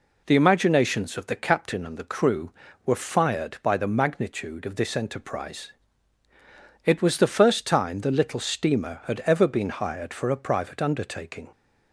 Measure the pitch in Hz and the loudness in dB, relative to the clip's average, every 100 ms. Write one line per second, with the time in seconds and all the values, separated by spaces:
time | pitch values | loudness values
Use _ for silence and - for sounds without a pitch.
0 | _ _ - 143 160 190 180 151 123 117 | _ _ 2 6 6 6 4 4 2 -2
1 | 92 - - 120 - 170 - 98 82 80 | -6 -10 -8 -8 0 0 0 -8 -6 -10
2 | - - 151 90 85 _ - _ - 123 | -10 0 0 0 -6 _ -20 _ -2 -2
3 | - 175 160 92 78 - 113 101 101 110 | 0 2 2 0 -6 -4 0 0 0 0
4 | 143 147 101 - 80 80 98 98 110 - | 0 -2 -8 -8 -10 -10 -8 -4 -4 -2
5 | 110 - - - 71 - - _ _ _ | -6 -10 -10 -10 -10 -14 -18 _ _ _
6 | _ _ _ _ _ - - _ - 160 | _ _ _ _ _ -20 -20 _ 0 2
7 | 175 - 175 - 226 - - 151 87 95 | 2 4 2 6 4 4 0 0 0 -4
8 | 135 135 147 123 - - 165 131 85 85 | 0 0 0 -4 -6 -2 0 0 -2 -8
9 | - 113 - 165 175 120 98 - 92 85 | -6 -4 0 4 4 2 -2 -4 -6 -6
10 | 85 - 123 135 - 104 87 - 147 147 | -10 -6 -4 -4 -2 -2 -2 -4 -4 -2
11 | 107 - 82 - - _ _ _ _ | -6 -10 -12 -14 -16 _ _ _ _